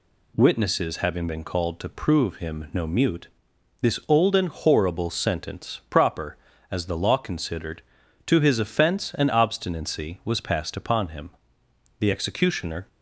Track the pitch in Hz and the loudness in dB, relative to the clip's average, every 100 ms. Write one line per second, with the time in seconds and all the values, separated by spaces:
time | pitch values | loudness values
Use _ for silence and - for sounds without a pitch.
0 | _ _ _ - 135 147 98 - 85 - | _ _ _ 4 4 4 -2 0 -4 -2
1 | 90 85 85 80 80 90 85 82 82 - | -2 -2 -4 -4 -2 -2 -2 -4 -10 -4
2 | - 151 107 - 85 78 76 92 80 87 | 2 2 2 -2 -6 -6 -4 -4 -2 0
3 | 131 85 - _ _ _ _ _ 120 - | 0 -2 -12 _ _ _ _ _ 0 0
4 | - 151 190 190 180 - 156 131 95 85 | 2 4 4 2 0 0 4 6 4 0
5 | 85 - - 85 - 85 - - _ 165 | -4 -2 -2 -2 -6 -12 -12 -16 _ 2
6 | 135 - 76 - _ _ _ 92 85 85 | 2 0 -10 -12 _ _ _ -6 -4 0
7 | 98 131 - 85 - 82 80 80 _ _ | 2 2 0 -8 -6 -6 -8 -12 _ _
8 | _ _ - 165 147 113 104 - 156 190 | _ _ 0 4 4 2 0 2 2 2
9 | - - 143 117 113 - - 82 78 - | -6 -2 2 4 2 0 -6 -6 -6 -8
10 | 78 92 - 113 - 82 76 - - 117 | -8 -8 -4 -4 -2 -2 -2 -10 -2 -2
11 | 90 78 76 _ _ _ _ _ _ _ | 0 -8 -14 _ _ _ _ _ _ _
12 | 104 95 - - 180 - 82 80 95 _ | 0 0 -4 0 0 0 -6 -8 -10 _